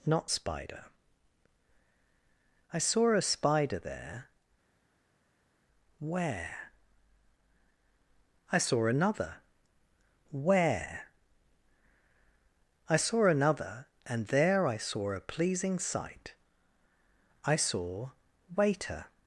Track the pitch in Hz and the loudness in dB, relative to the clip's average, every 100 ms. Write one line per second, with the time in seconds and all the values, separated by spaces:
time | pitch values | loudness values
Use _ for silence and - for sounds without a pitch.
0 | 151 160 - - - 73 65 - - _ | 2 0 0 -4 -4 -6 -8 -14 -18 _
1 | _ _ _ _ _ _ _ _ _ _ | _ _ _ _ _ _ _ _ _ _
2 | _ _ _ _ _ _ _ 165 - 226 | _ _ _ _ _ _ _ -4 0 2
3 | 233 208 - - 147 151 143 90 - - | 4 4 2 0 2 4 0 -4 -8 -12
4 | - 120 - _ _ _ _ _ _ _ | -12 -14 -16 _ _ _ _ _ _ _
5 | _ _ _ _ _ _ _ _ _ _ | _ _ _ _ _ _ _ _ _ _
6 | 151 180 170 98 80 - - _ _ _ | -6 -2 -2 -4 -8 -12 -16 _ _ _
7 | _ _ _ _ _ _ _ _ _ _ | _ _ _ _ _ _ _ _ _ _
8 | _ _ _ _ _ 180 - 120 113 131 | _ _ _ _ _ -2 2 2 4 4
9 | 190 214 82 - _ _ _ _ _ _ | 2 0 -8 -10 _ _ _ _ _ _
10 | _ _ _ 143 151 190 165 101 - - | _ _ _ -4 2 4 4 0 -4 -12
11 | - _ _ _ _ _ _ _ _ _ | -16 _ _ _ _ _ _ _ _ _
12 | _ _ _ _ _ _ _ _ - 156 | _ _ _ _ _ _ _ _ 0 0
13 | - 226 202 147 143 147 90 113 - _ | 2 4 4 6 4 2 -4 -12 -16 _
14 | - 117 104 135 165 196 160 107 - 110 | -6 -4 2 4 4 4 2 -2 -6 -4
15 | 101 95 - - 175 180 190 185 - - | -4 -4 -8 -2 0 0 -2 -2 -4 -6
16 | - - - - _ _ _ _ _ _ | -8 -14 -20 -20 _ _ _ _ _ _
17 | _ _ _ _ - 151 - 101 87 92 | _ _ _ _ -2 0 0 -2 -6 -8
18 | 131 _ _ _ _ 175 208 196 - 76 | -10 _ _ _ _ 0 0 0 -6 -10
19 | - _ | -10 _